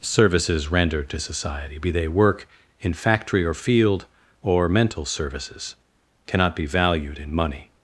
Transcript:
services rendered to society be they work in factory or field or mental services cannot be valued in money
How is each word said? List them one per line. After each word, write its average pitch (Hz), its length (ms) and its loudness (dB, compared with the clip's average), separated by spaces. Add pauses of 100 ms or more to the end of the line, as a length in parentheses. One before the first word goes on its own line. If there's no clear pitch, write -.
services 85 680 2
rendered 80 380 0
to 78 100 -6
society 73 580 -8
be 82 140 -2
they 82 160 -2
work 95 400 2 (320)
in - 120 -2
factory 110 540 0
or 82 80 -2
field 110 540 0 (340)
or 90 260 2
mental 101 380 2
services - 720 -8 (500)
cannot 92 300 2
be 80 100 -4
valued 76 540 0
in 73 180 -8
money 82 340 -2 (140)